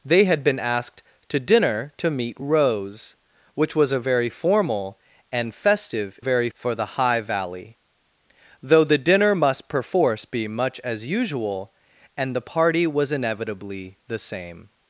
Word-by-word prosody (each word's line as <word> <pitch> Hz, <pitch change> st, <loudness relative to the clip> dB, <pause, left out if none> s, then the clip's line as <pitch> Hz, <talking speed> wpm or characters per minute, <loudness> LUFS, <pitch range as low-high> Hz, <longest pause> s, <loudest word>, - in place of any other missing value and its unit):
They 175 Hz, +9 st, +6 dB
had 165 Hz, -7 st, +1 dB
been 135 Hz, -, +2 dB
asked 120 Hz, 0 st, -3 dB, 0.3 s
to 145 Hz, -, 0 dB
dinner 140 Hz, -, +2 dB
to 170 Hz, -, +1 dB
meet 120 Hz, -6 st, -4 dB
Rose, 115 Hz, -8 st, 0 dB, 0.4 s
which 155 Hz, +3 st, -1 dB
was 150 Hz, -3 st, +4 dB
a 135 Hz, -, +1 dB
very 125 Hz, -1 st, +1 dB
formal 165 Hz, -, 0 dB, 0.3 s
and 120 Hz, -2 st, -2 dB
festive 115 Hz, -, +1 dB
very 125 Hz, -1 st, +1 dB
for 120 Hz, -1 st, -4 dB
the 110 Hz, -, -3 dB
High 125 Hz, -2 st, +3 dB
Valley, 95 Hz, +1 st, -6 dB, 0.8 s
though 160 Hz, +4 st, +6 dB
the 150 Hz, -1 st, +4 dB
dinner 195 Hz, +8 st, +5 dB
must 140 Hz, -5 st, +1 dB
perforce 130 Hz, -6 st, 0 dB
be 115 Hz, -3 st, -4 dB
much 125 Hz, +4 st, -3 dB
as 115 Hz, -2 st, -5 dB
usual, 115 Hz, -, -3 dB, 0.4 s
and 130 Hz, -2 st, -3 dB
the 125 Hz, -, -2 dB
party 165 Hz, +4 st, +2 dB
was 145 Hz, -2 st, 0 dB
inevitably 100 Hz, -6 st, -5 dB
the 115 Hz, -1 st, -5 dB
same. 85 Hz, -3 st, -4 dB
125 Hz, 150 wpm, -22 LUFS, 110-155 Hz, 0.8 s, They